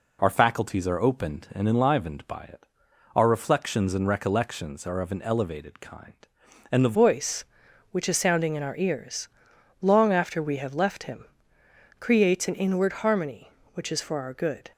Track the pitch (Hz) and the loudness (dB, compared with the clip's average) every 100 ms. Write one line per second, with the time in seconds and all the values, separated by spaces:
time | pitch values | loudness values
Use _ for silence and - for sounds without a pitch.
0 | _ _ 98 - 117 113 110 98 90 87 | _ _ 0 4 2 2 -4 -2 -2 2
1 | 120 131 85 71 - 98 107 117 131 147 | 0 0 -6 -6 -12 -4 0 2 2 0
2 | 82 71 - - - - _ _ _ _ | -4 -12 -12 -14 -14 -20 _ _ _ _
3 | _ - 113 110 - 147 - 117 95 95 | _ 2 4 2 2 0 2 0 0 0
4 | 95 101 104 104 117 - 78 71 - 90 | 0 0 0 0 -2 -8 -10 -10 -6 -6
5 | 90 98 - 117 92 76 - - - - | -4 -6 -2 -2 -2 -6 -12 -18 -18 -18
6 | - _ _ _ _ - - 127 127 107 | -20 _ _ _ _ -20 -2 2 2 6
7 | 233 123 - - - _ _ _ _ 185 | 4 4 -4 -8 -12 _ _ _ _ -6
8 | 180 170 185 170 165 151 139 123 190 143 | -2 0 2 2 0 -4 -6 -4 -2 -4
9 | - - - _ _ _ _ _ 185 214 | -6 -12 -12 _ _ _ _ _ 4 6
10 | 220 180 165 165 151 139 135 143 196 - | 6 2 0 -4 -4 -4 -4 0 -2 -2
11 | - 110 - _ _ _ _ _ _ _ | -12 -12 -16 _ _ _ _ _ _ _
12 | - 233 190 180 - 180 190 185 190 - | 2 4 6 2 -2 -2 0 2 0 0
13 | 214 208 151 107 - _ _ - - 156 | 0 0 -2 -10 -20 _ _ -10 -6 -6
14 | - 151 131 131 165 120 - | -4 -6 -6 -4 -4 -4 -12